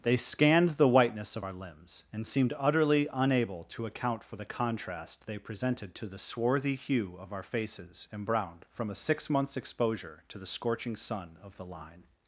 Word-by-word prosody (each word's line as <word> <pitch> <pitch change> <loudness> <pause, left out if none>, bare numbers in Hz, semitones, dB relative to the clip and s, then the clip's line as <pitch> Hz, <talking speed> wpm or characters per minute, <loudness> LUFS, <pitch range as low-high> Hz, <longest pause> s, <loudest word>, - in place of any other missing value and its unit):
They 120 +1 +4
scanned 155 +7 +6
the 150 -1 +6
whiteness 120 -4 +5
of 110 -3 -6
our 95 0 -6
limbs, 85 -2 -13
and 110 +1 -6
seemed 130 0 +2
utterly 150 +1 +4
unable 125 -9 +1
to 115 - -7
account 115 0 -3
for 110 - -14
the 105 - -9
contrast 115 0 -5
they 105 -1 -6
presented 110 -1 -4
to 110 - -7
the 95 -1 -12
swarthy 130 +3 0
hue 115 -9 -2
of 95 +1 -14
our 95 -1 -6
faces 110 -5 -6
embrowned 105 -5 -3
from 115 -4 -5
a - - -7
six 155 +7 -1
months' 140 -1 0
exposure 115 -4 -3
to - - -12
the 95 - -12
scorching 115 +4 -3
sun 100 -5 -7
of 100 -1 -17
the 95 - -11
Line. 85 -1 -15
115 Hz, 185 wpm, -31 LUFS, 95-130 Hz, -, scanned